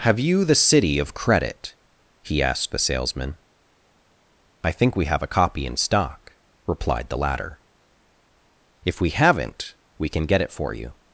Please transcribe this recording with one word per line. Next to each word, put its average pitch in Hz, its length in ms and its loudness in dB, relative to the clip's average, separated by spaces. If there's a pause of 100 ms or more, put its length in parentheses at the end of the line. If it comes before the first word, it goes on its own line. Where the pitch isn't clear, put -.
"Have 113 180 2
you 180 260 2
'The 156 100 4
City 92 420 4
of 71 160 -2
Credit'?" - 640 -2 (480)
he 76 180 0
asked 65 300 -2
the - 80 -6
salesman. 65 580 -4 (1300)
"I 82 80 0
think 123 240 0
we 90 100 2
have 76 160 0
a 73 60 -4
copy 87 360 0
in 62 140 -6
stock," - 560 -2 (320)
replied 60 440 -2
the 64 100 -4
latter. 69 420 -4 (1300)
"If 87 160 -2
we 85 80 2
haven't, 120 640 0 (240)
we 78 100 -2
can 80 160 -2
get 92 160 2
it - 120 -4
for 64 200 -6
you." 55 220 -10 (200)